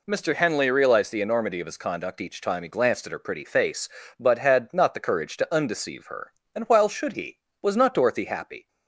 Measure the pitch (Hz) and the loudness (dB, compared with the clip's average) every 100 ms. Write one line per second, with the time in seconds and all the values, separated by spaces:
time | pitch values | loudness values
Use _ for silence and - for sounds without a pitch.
0 | - 202 - 139 175 147 135 135 135 113 | -4 -4 -2 0 2 2 2 4 6 6
1 | 98 110 101 117 107 90 80 - 101 85 | 4 -2 0 0 0 -4 -8 -6 -6 -4
2 | 90 - 90 - - 90 85 92 123 107 | -6 -8 -12 -8 -4 -4 -6 0 0 0
3 | - 78 - 82 67 135 92 - - - | -6 -10 -8 -8 -2 0 0 -4 -12 -14
4 | - _ 123 117 135 131 117 180 151 - | -20 _ 0 2 4 2 2 0 2 0
5 | - 90 78 - - 160 139 98 - 69 | -2 -2 -4 -6 -2 0 -2 -4 -8 -12
6 | - - - _ _ 220 226 226 208 - | -14 -14 -14 _ _ -12 2 4 4 0
7 | 294 135 76 _ _ _ - 202 254 160 | -6 -6 -10 _ _ _ -2 2 2 4
8 | 123 110 92 92 - 62 _ _ | 2 2 -6 -6 -8 -16 _ _